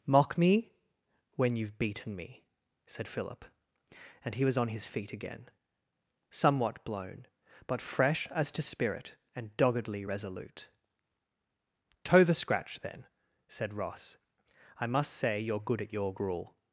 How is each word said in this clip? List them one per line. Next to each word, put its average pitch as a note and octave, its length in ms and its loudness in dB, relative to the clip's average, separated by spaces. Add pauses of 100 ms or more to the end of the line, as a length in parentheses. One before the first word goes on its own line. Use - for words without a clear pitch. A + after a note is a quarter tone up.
"Mock C#3 280 6
me F#3 380 4 (600)
when B2 220 2
you've G#2+ 220 -4
beaten G#2+ 380 -4
me," - 280 -12 (440)
said - 200 -10
Philip, - 400 -8 (760)
and G#2+ 120 -6
he C3 100 2
was B2+ 120 4
on A#2+ 120 2
his G#2+ 180 -6
feet G#2 240 -8
again, - 400 -12 (800)
somewhat C#3 540 2
blown, G2 420 -8 (400)
but B2+ 140 -4
fresh - 480 2
as D#3 240 -2
to D3+ 100 -4
spirit - 540 -4 (180)
and A2+ 220 -10
doggedly A2 480 2
resolute. G2 680 -8 (1400)
"Toe F3+ 200 8
the E3 100 4
scratch, - 460 -2
then," - 260 -12 (420)
said G#2 240 -6
Ross. G2 460 -8 (580)
"I A#2+ 100 -2
must C3+ 280 0
say G#2+ 260 0
you're A2 200 -2
good A2 200 0
at G#2 140 -6
your G2+ 200 -2
gruel." F#2 440 -4 (160)